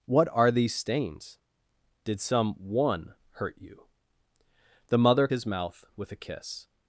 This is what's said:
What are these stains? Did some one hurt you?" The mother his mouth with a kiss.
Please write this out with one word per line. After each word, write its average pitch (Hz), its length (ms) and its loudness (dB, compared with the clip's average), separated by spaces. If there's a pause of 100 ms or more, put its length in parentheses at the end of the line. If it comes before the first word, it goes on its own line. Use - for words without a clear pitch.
What 147 280 4
are 120 180 6
these 120 240 2
stains? 110 640 -6 (640)
Did 104 160 -4
some 113 360 0
one 98 580 -2 (200)
hurt - 260 -8
you?" - 280 -20 (1000)
The 120 100 2
mother 123 300 6
his 127 200 -4
mouth 90 380 -6 (120)
with 101 140 -10
a 95 60 -12
kiss. - 500 -14 (220)